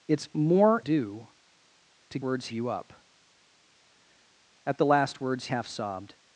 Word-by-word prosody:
It's 150 -1 0
more 195 +9 +5
do 115 - -2 0.8
to 140 - -7
words 130 -1 -4
you 115 +2 -4
up.' - - -7 1.7
At 140 -1 -2
the 160 - +3
last 145 0 +3
words 130 -2 -4
half 120 -3 -3
sobbed. 100 -1 -8
135 Hz, 125 wpm, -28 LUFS, 120-150 Hz, 1.7 s, more